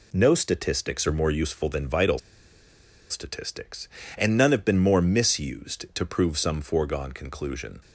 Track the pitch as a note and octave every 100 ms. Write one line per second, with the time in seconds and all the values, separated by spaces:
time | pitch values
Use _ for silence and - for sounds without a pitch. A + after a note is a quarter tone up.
0 | _ F2+ B2 E3 - - - D2+ - C#2
1 | D2+ D#2 D#2 D2+ D#2 - D#2 D2 C#2 D#2
2 | F#2+ C2+ _ - - - _ _ _ _
3 | - - - - - - - - - -
4 | - - G#2+ A2+ C#3 B2+ G#2+ F#2+ F#2+ F#2+
5 | F2 A2 A#2 - C#2+ A#1 - - - -
6 | F2 - F2 D2+ E2+ D#2 D2 E2 D2 C#2+
7 | C#2 C2+ C#2 - D2 B1 A1 G1+ _